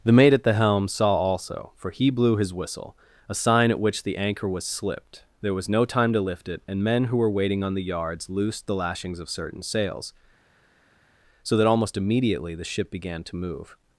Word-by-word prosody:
The 115 - +4
mate 135 +4 +10
at 135 - +4
the 115 - +4
helm 105 -2 +3
saw 100 +1 +2
also, 95 -1 -2
for - - -8
he 130 +2 +3
blew 120 -3 +3
his 100 -4 -2
whistle, 90 - -9 0.3
a - - -6
sign 115 0 +5
at 115 - +1
which 105 0 0
the 100 - -5
anchor 100 +1 -2
was 90 -2 -5
slipped, - - -6 0.2
there 100 -2 -1
was 95 +1 -5
no 110 +3 +4
time 120 -1 +2
to 110 - +2
lift 95 -2 -6
it, 85 - -7
and 95 +1 -3
men 120 +4 +2
who 125 0 -1
were 115 -2 +3
waiting 100 -1 0
on 95 0 -3
the 95 - -3
yards 85 -2 -5
loosed 100 +3 -3
the 105 - -2
lashings 90 -1 -5
of 85 - -12
certain - - -7
sails, - - -4 1.3
so 115 - +1
that 110 0 +5
almost 110 -1 +3
immediately 100 -4 0
the 85 +1 -10
ship - - -5
began 85 -3 -8
to - - -12
move. 90 -1 -9
100 Hz, 215 wpm, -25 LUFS, 95-115 Hz, 1.3 s, mate